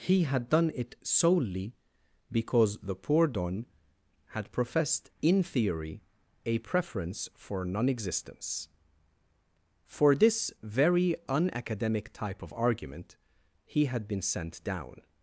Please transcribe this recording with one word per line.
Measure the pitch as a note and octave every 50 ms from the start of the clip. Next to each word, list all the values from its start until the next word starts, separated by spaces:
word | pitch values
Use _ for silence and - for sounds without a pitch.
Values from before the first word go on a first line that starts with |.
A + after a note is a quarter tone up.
| -
He | - F#3 F#3+ E3+
had | C3+ C#3 B2+ A#2+ -
done | D#3 E3 E3+ D#3+ -
it | C3 A#2+ - - _ _
solely | - - - - E3+ F#3 F3+ C3 G2+ F2+ F#2 F#2+ A2+ - _ _ _ _ _ _ _ _ _ _ _
because | - A#2 A2+ - - A#2+ A2+ G#2 G#2 -
the | - F#2+ F#2+
poor | - - - D3 D#3+ E3
don | D3+ A#2 G2+ F2+ F2 F#2 G2+ A#2+ _ _ _ _ _ _ _ _ _ _ _ _ _
had | - A2 G#2 -
professed | - - A#2+ - - D#3+ D#3 - - - _ - _ _
in | - D#3+ F#3+ G3 F3
theory | - - C3 A2 G2 E2+ D#2+ D#2 D#2+ D#2+ D2 _ _ _ _ _ _ _ _ _
a | A#2 A#2 A2+
preference | - - - F3+ F3+ - - G#2 E2+ E2+ G#2 - - - _
for | - - - G2+ F#2 F#2
non | F2+ F#2 G#2 A#2 C3+
existence. | C3 A#2 A2 F#2 D#2+ - - - - _ - - - - - _ _ _ _ _ _ _ _ _ _ _ _ _ _ _ _ _ _ _ _ _ _ _ _
For | _ - - D3 D3 C#3
this | C#3 G#3 A3+ A3 - - - - _ -
very | A2 G2+ B2 C#3+ F3 F3+ F3+ F3+ F3+ D#3+ - _
unacademic | - C3 D3+ F3 F#3 - A#2+ A#2 - A2 G2 A2+ A2 A2 G#2+ - - -
type | - A2 G2+ G2 -
of | G2 E2+ -
argument | A#2 A#2 A#2+ A#2 - D#2 C2+ C#2 D#2+ F2 _ - _ _ _ _ _ _ _ _ _ _
he | _ - D3 D3+
had | B2+ B2 A#2+ G#2+
been | G#2+ G#2 G2
sent | F#2 - - F#2 E2 E2+ - - _
down. | G#2 F#2+ F2 C#2+ B1 - - _ _ _ _